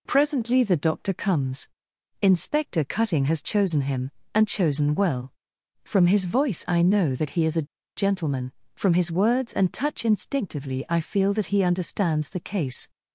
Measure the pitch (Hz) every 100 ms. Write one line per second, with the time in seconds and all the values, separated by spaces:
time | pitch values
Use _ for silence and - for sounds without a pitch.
0 | - 277 294 277 226 254 214 170 160 -
1 | - 185 202 160 131 131 - _ _ _
2 | _ _ 190 180 - 294 302 170 143 -
3 | 226 151 135 160 - 208 196 156 135 131
4 | 131 - - 214 220 - 165 139 147 151
5 | 196 127 127 _ _ _ _ _ - 190
6 | 175 202 185 233 294 185 - 175 175 208
7 | 156 131 151 - 160 156 147 _ _ -
8 | 196 196 156 135 127 - - _ 196 170
9 | 170 165 214 247 247 - 190 - 294 -
10 | 233 214 - 277 202 147 135 131 - 170
11 | - 202 196 202 - 202 185 180 165 -
12 | 175 156 151 175 - 202 135 - - _
13 | _